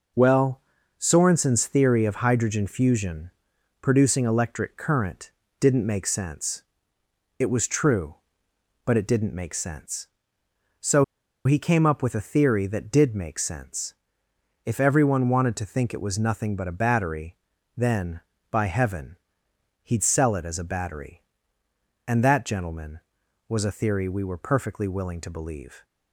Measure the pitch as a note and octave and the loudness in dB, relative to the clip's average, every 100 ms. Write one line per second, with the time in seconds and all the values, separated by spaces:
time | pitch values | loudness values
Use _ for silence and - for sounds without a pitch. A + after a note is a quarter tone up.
0 | _ - B2+ C3+ C3+ B2+ _ _ _ _ | _ 2 4 4 0 -4 _ _ _ _
1 | - E3+ F3+ E3 C#3 A#2 - C#3 C3+ A#2 | 2 4 6 4 2 0 2 2 4 4
2 | G#2+ G2+ B2 B2 A2+ G#2+ G2 - B2+ A#2 | 2 0 0 2 0 -2 -4 0 2 2
3 | G2 D#2+ F2 _ _ _ _ _ - C3+ | -2 -8 -14 _ _ _ _ _ 2 4
4 | C3+ C#3 A#2+ A2+ A#2 - G2+ - - C#3+ | 4 2 0 0 -2 -4 -8 -6 -2 0
5 | F#2+ - - _ _ _ C3+ C3 G#2 G2+ | -2 -6 -20 _ _ _ 2 2 0 -4
6 | - - F2+ C#2+ - - _ _ _ _ | -4 -6 -6 -8 -10 -10 _ _ _ _
7 | _ _ _ _ B2 B2 - - D#3 A2 | _ _ _ _ -2 0 -2 0 2 2
8 | D2+ - _ _ _ _ _ _ - A2+ | -2 -14 _ _ _ _ _ _ 0 0
9 | F#2+ A#2 G#2 E2 F2 - F2+ D2+ - - | 2 0 0 -6 -10 -8 -10 -10 -12 -14
10 | - _ _ _ _ _ _ _ - D3 | -14 _ _ _ _ _ _ _ 2 4
11 | C#3 _ _ _ C3 D3 - E3 D#3 C#3+ | 4 _ _ _ 0 2 4 4 4 2
12 | B2 A2 - D3+ C#3+ G#2+ G2 G#2 - C#3+ | -2 -2 0 2 4 2 0 -4 0 4
13 | C#3+ G#2 E2 - - D#2 C2 - - _ | 4 2 -8 -6 -6 -8 -10 -12 -12 _
14 | _ _ _ _ _ _ - A#2 C#3 C#3+ | _ _ _ _ _ _ -6 0 2 4
15 | C#3+ C3+ B2 B2+ B2+ G#2+ G#2 C3 A#2+ - | 4 2 2 2 0 -2 -6 -4 -4 -4
16 | G2+ F#2+ A2 G#2+ G#2+ G2+ F2+ F2 A#2 A#2+ | -6 -2 -2 -2 -4 -4 -6 -2 0 0
17 | F2+ D#2+ D#2+ _ _ _ _ - A#2+ A2 | -2 -6 -10 _ _ _ _ -4 0 0
18 | F2 E2 _ _ _ A2+ G#2 G#2 B2 F2 | -4 -8 _ _ _ -2 -2 0 -2 -2
19 | B1+ - _ _ _ _ _ _ _ A#2 | -12 -20 _ _ _ _ _ _ _ -2
20 | - - B2+ G2 E2 E2+ F2 F#2 F2 D#2 | 0 2 0 0 -6 -8 -6 -6 -6 -10
21 | C#2 - _ _ _ _ _ _ _ _ | -14 -20 _ _ _ _ _ _ _ _
22 | - A#2 B2+ C#3 - G2+ F2 D#2+ D#2 D#2 | -2 2 4 2 0 -4 -4 -8 -12 -16
23 | _ _ _ _ _ A2+ G2+ - A2+ G2+ | _ _ _ _ _ -2 -2 -2 -2 0
24 | F#2+ G2 F#2+ F2 - C3+ G#2+ - G2+ F#2+ | -2 -4 -6 -8 -2 -2 -2 -6 -4 -4
25 | F2+ E2+ F2 E2 D#2+ D2+ B1 - _ _ | -6 -8 -10 -10 -10 -12 -16 -20 _ _
26 | _ | _